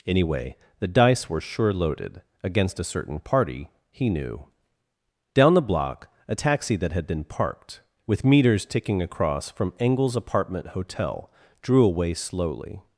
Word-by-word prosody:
Anyway, 90 -6 -1 0.2
the - - -2
dice 120 +6 +5
were 80 -1 -3
sure 110 +2 0
loaded 85 -5 -4 0.2
against 95 0 -1
a - - -3
certain 75 +1 -6
party 65 +3 -1 0.2
he - - -2
knew. 65 -5 -5 0.9
Down 145 +5 +8
the 180 - +7
block, 80 - -3 0.2
a - - -3
taxi 145 -6 0
that 90 -3 -3
had 85 -4 -3
been 80 -3 -5
parked - - -6 0.3
with 105 +3 -1
meters 125 -7 +6
ticking 100 -5 -2
across 70 -4 -3
from 90 - -4
Engel's 130 +1 +2
apartment 95 -6 -3
hotel 90 -1 -6 0.3
drew 130 -1 +6
away 85 -3 0
slowly. 85 -2 -6
95 Hz, 150 wpm, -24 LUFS, 85-120 Hz, 0.9 s, Down